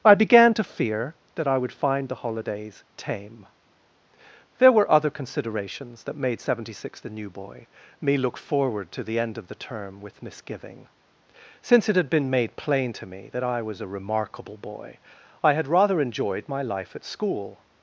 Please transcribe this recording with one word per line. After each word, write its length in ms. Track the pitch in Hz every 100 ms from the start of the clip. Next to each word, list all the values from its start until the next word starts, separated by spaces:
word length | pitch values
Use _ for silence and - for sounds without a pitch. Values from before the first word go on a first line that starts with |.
I 120 | 220
began 400 | 196 208 233 233
to 80 | 226
fear 500 | - - 120 107 131 - _
that 120 | - 147
I 120 | 135
would 120 | 127
find 380 | - 139 139 131
the 140 | 123
holidays 600 | 120 113 110 104 107 - _ -
tame. 480 | - 107 104 113 92 _ _ _ _ _ _ _ - - _ _
There 140 | 262
were 180 | 226 202
other 200 | 151 147
considerations 920 | - 131 - 113 107 98 - 123 120
that 140 | - 147
made 240 | 131 117
seventy 400 | - 117 117 107
six 180 | 135 -
THE 120 | 113
NEW 200 | 107 104
BOY 380 | 98 98 123 120 - - _
me 160 | 143 143
look 200 | 127 -
forward 560 | - 143 135 107 90
to 100 | -
the 160 | 107 113
end 180 | 117 110
of 120 | 90
the 80 | 107
term 440 | - 113 98 98
with 220 | 101 -
misgiving. 640 | 113 - - 104 107 107 104 _ _ _ _ - - -
Since 280 | - 240 -
it 80 | 185
had 120 | 139
been 220 | 160 135
made 240 | 131 117
plain 380 | - - 139 127
to 140 | 110 98
me 220 | 95 107
that 100 | 123
I 180 | 123 120
was 200 | 110 95
a 60 | 98
remarkable 720 | 98 98 110 104 - 98 104
boy, 420 | 104 107 113 - - - - _
I 100 | 160
had 140 | 147 139
rather 340 | 170 202 180
enjoyed 460 | 131 113 107 98 107
my 160 | 139
life 320 | 123 98 92
at 80 | -
school. 560 | - - 208 127 101 101 _ _